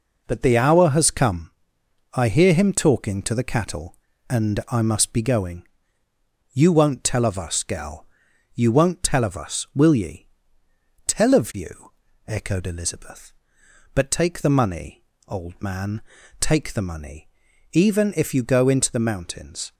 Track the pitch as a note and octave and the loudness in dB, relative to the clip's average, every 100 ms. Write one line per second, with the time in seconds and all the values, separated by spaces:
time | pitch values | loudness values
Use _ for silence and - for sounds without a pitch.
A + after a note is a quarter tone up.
0 | _ _ - B2 C#3 A#2 C3+ E3 F3 C#3+ | _ _ -8 -2 2 4 4 6 6 4
1 | D3+ - B2+ F2 D#2+ _ _ _ _ _ | 0 2 0 0 -10 _ _ _ _ _
2 | _ - A#2+ G2+ F#3 D#3+ G3+ - E3 A2+ | _ -2 0 4 4 4 2 2 2 2
3 | - G2 - A2+ - B2+ - D#2+ E2+ _ | -2 -6 -4 -6 -2 -4 -4 -10 -12 _
4 | _ _ _ B2 G#2+ G#2 - A#2+ A2 G#2 | _ _ _ -2 0 -2 -2 -2 0 0
5 | - A#2+ A2+ A#2+ F2+ F2 _ _ _ _ | -2 -2 0 -2 -2 -10 _ _ _ _
6 | _ _ _ _ _ B2+ E3+ D#3+ D3 B2+ | _ _ _ _ _ 2 4 4 2 0
7 | - B2+ A#2 F#2 D#2+ - - F2 D2+ D2 | -2 0 0 -2 -8 -8 -6 -8 -10 -14
8 | - _ _ _ _ - A#2 A#2+ F3+ E3+ | -20 _ _ _ _ 0 2 4 2 0
9 | - C3+ G#2+ D#2+ D2 - - C3+ D#3+ C3+ | -2 0 -2 -6 -10 -12 -8 2 4 4
10 | E2 - _ _ _ _ _ _ _ _ | -2 -12 _ _ _ _ _ _ _ _
11 | - - A3+ C4 A#2+ G2+ D#2+ - - _ | -8 0 4 4 2 -8 -12 -16 -20 _
12 | _ _ - G#2+ - F#2+ F#2 E2+ F2 - | _ _ -8 -8 -4 -4 -4 -8 -8 -10
13 | - - - _ _ _ _ _ _ - | -18 -20 -20 _ _ _ _ _ _ -2
14 | C3+ - F3 - D3+ C#3 A2 E2 - - | -2 0 -2 0 2 2 2 -2 -12 -18
15 | _ _ _ F#2+ E2+ - G2+ F#2 G2+ G#2+ | _ _ _ -10 -10 -10 -8 -6 -6 -8
16 | - - - - - D#3 - - F#2 D#2+ | -12 -20 -20 -4 0 0 -2 -6 -6 -10
17 | D2 D2+ _ _ _ _ _ D#3 G#3+ G3+ | -14 -18 _ _ _ _ _ 2 2 2
18 | G#3 E3+ D#3 C3+ A#2 B2+ C3 C3+ - A#2+ | 0 -2 -2 -2 0 2 2 2 0 -2
19 | A2+ G2 E2+ - D2 E2 - | -2 -4 -10 -14 -14 -14 -14